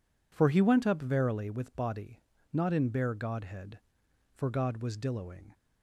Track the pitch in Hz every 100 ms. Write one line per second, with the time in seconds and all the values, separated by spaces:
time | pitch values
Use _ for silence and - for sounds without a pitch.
0 | _ _ _ - 151 165 196 247 214 170
1 | 127 135 127 107 104 110 127 - 120 107
2 | 98 117 _ _ _ 147 180 170 127 123
3 | 127 110 113 113 95 98 95 110 _ _
4 | _ _ _ _ 135 131 127 113 120 104
5 | 131 117 90 90 95 - _ _